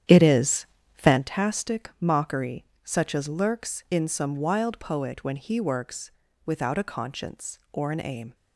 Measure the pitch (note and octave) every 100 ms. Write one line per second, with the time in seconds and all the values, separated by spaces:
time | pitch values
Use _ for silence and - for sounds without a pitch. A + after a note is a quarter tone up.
0 | - F3 D#3+ C3 C3+ - - _ _ -
1 | - C3 C#3 - G#3 - - A3+ - _
2 | E3+ D3+ D3 C3+ B2 B2 _ _ - -
3 | D#3 D3 C#3+ D#3+ G3+ A3+ - - _ F3
4 | D#3+ - C#3+ C#3+ D3+ G#3 A#3 A3 - D3
5 | C3 - C#3 C#3 - A#3 F3+ B2+ A#2+ -
6 | - _ _ _ - D#3 B2 D3+ - -
7 | A#2+ - - - - - _ - D3 D#3+
8 | - B2 A#2 - _